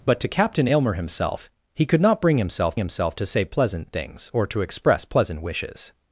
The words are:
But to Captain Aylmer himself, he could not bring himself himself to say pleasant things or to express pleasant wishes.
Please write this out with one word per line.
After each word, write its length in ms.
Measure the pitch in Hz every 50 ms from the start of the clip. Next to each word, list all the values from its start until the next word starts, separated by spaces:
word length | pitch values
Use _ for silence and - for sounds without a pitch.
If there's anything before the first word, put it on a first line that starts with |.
| _
But 140 | - 120 -
to 60 | -
Captain 400 | 123 - - 208 220 - 165 135
Aylmer 280 | 123 143 151 135 113 92
himself, 580 | 87 85 82 - - 90 85 - - - - _ _ _ _ _
he 100 | - 156
could 160 | - - 156
not 200 | 175 220 220 -
bring 160 | - 170 151
himself 400 | 127 101 87 - - 90 82 -
himself 400 | - 98 85 - - 90 82 -
to 100 | - 107
say 180 | - - 110 95
pleasant 480 | - - 151 131 104 95 82 76 -
things 380 | - 87 73 - - - - - -
or 120 | 120 104 -
to 140 | - 107
express 420 | 95 85 - - - 147 107 - -
pleasant 380 | _ - - 92 - 82 76
wishes. 500 | 82 85 80 - - - - - - - _ _ _ _